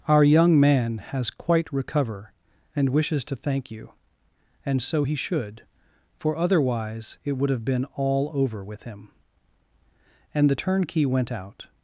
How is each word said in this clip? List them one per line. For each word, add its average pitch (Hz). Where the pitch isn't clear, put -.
Our 151
young 156
man 131
has 123
quite -
recover, 120
and 139
wishes 147
to 139
thank 139
you, 113
and 135
so 156
he 143
should, 113
for 156
otherwise 123
it 143
would 135
have 120
been 127
all 139
over 120
with 104
him." 107
And 147
the 139
turnkey 185
went 127
out. 101